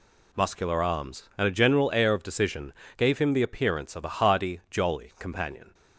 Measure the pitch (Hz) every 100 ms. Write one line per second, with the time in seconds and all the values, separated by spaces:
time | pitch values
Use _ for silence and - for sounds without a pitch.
0 | _ _ _ - 95 - 90 85 87 80
1 | 69 67 - - 101 92 120 143 135 104
2 | 110 104 98 - 101 80 71 - - -
3 | 123 139 147 135 117 - 123 78 69 -
4 | 78 - 107 95 92 87 _ - 90 73
5 | 60 _ 92 92 78 69 - _ _